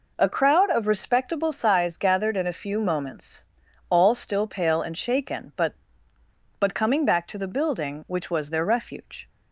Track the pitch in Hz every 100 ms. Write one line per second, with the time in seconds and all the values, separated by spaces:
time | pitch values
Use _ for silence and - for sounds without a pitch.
0 | _ - 196 - 277 311 403 240 208 208
1 | - 247 262 311 320 - 220 185 175 -
2 | 190 190 214 208 180 170 202 208 208 156
3 | 139 113 - - _ _ _ _ _ 175
4 | 190 240 - 202 214 - 165 160 165 165
5 | - 262 269 127 - - 165 - _ _
6 | _ _ _ _ _ _ 196 - 220 285
7 | 269 175 - 202 196 226 320 202 143 147
8 | - 180 - 165 147 160 170 233 - -
9 | _ - - _ _